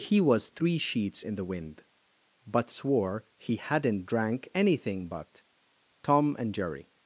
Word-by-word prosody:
He 210 - +4
was 120 - +4
three 165 0 +1
sheets 100 -8 -1
in 110 - -4
the 100 -2 -4
wind, 85 -5 -8 0.6
but 120 0 0
swore 110 -6 0
he 115 - -2
hadn't 115 -8 0
drank 115 +4 -1
anything 145 - +2
but - - -11 0.6
"Tom 145 0 +5
and 115 -5 -3
Jerry." - - -5
115 Hz, 145 wpm, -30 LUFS, 100-145 Hz, 0.6 s, Tom